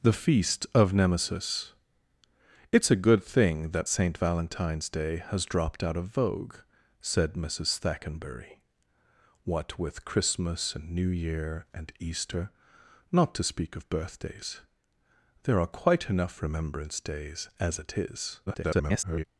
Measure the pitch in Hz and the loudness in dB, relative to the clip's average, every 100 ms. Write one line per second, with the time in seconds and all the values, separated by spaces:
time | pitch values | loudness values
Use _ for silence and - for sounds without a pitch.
0 | 117 104 - 131 85 - - 127 98 98 | 6 4 4 4 4 -2 2 4 6 6
1 | 92 87 - 85 - - - _ _ _ | 4 4 0 -4 -6 -8 -8 _ _ _
2 | _ _ _ _ _ - _ 233 - 98 | _ _ _ _ _ -20 _ 4 6 6
3 | 104 110 - 135 98 78 80 82 - - | 8 6 6 4 4 2 -2 -4 -2 2
4 | 90 82 87 85 82 - 85 80 - 82 | 0 2 0 0 -2 -4 -2 -2 -4 -4
5 | 78 82 - 95 - 90 80 - 87 82 | -2 -4 -4 -4 0 0 0 -2 -4 -2
6 | 90 139 113 - - - _ _ _ _ | -4 0 0 0 -8 -14 _ _ _ _
7 | - - 80 87 78 - 76 - - 73 | -2 0 2 0 -6 -4 -4 -2 -2 -4
8 | - 78 73 60 - - _ _ _ _ | -6 -8 -10 -12 -14 -20 _ _ _ _
9 | _ _ _ _ - 82 - - 78 - | _ _ _ _ -4 -4 -4 -6 -6 -6
10 | - 107 - - 87 82 - - 78 87 | -2 0 0 -2 -2 -2 -6 -8 -6 -2
11 | 92 90 82 80 78 80 - - 80 - | 0 0 -2 -4 -4 -8 -10 -12 -12 -10
12 | 85 85 - 87 98 _ _ _ - - | -8 -6 -6 -6 -6 _ _ _ -20 -20
13 | _ 175 160 - - - 82 - - 85 | _ 2 2 0 -4 -4 -6 -8 -6 -4
14 | 80 - - - - - _ _ _ _ | -4 -10 -12 -10 -14 -14 _ _ _ _
15 | _ _ _ _ - 104 85 - - 170 | _ _ _ _ 0 2 2 2 2 4
16 | - 92 87 - 76 80 78 73 76 - | 2 0 0 -4 -4 -2 -4 -6 -8 -8
17 | - 76 76 76 - _ 87 80 78 - | -8 -8 -8 -12 -14 _ -2 -2 -6 -6
18 | - - - - - - 82 82 73 - | -6 -6 -10 -8 -8 -4 0 0 2 -2
19 | 95 80 78 | -2 -4 -6